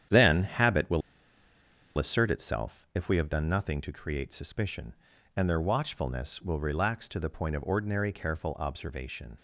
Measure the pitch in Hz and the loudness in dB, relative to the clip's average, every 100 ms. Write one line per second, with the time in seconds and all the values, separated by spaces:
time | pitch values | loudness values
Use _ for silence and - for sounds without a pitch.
0 | _ 107 107 80 98 - 120 87 - 82 | _ 8 8 6 2 2 4 4 2 0
1 | - _ _ _ _ _ _ _ _ 76 | 0 _ _ _ _ _ _ _ _ -2
2 | - - 117 73 - 55 55 - _ 95 | 0 2 2 0 -2 -4 -4 -10 _ -6
3 | - 90 73 76 78 95 98 73 - - | 2 2 2 0 0 0 0 -4 -6 -10
4 | - 71 67 - - - 101 - 58 - | -6 -4 -4 -6 -6 -4 -4 -6 -12 -16
5 | _ _ _ - 90 82 85 123 151 - | _ _ _ -2 2 2 2 0 -2 -4
6 | 67 64 - - 92 78 76 76 101 113 | -4 -4 -6 -8 -4 -2 0 0 0 -2
7 | - 92 80 - 80 73 67 101 104 101 | -6 -6 -6 -4 -4 -2 0 -2 0 -2
8 | 104 - 82 80 82 - 73 - 78 69 | -2 -4 -4 -4 -6 -4 -6 -6 -8 -8
9 | 65 - - 55 | -8 -10 -12 -14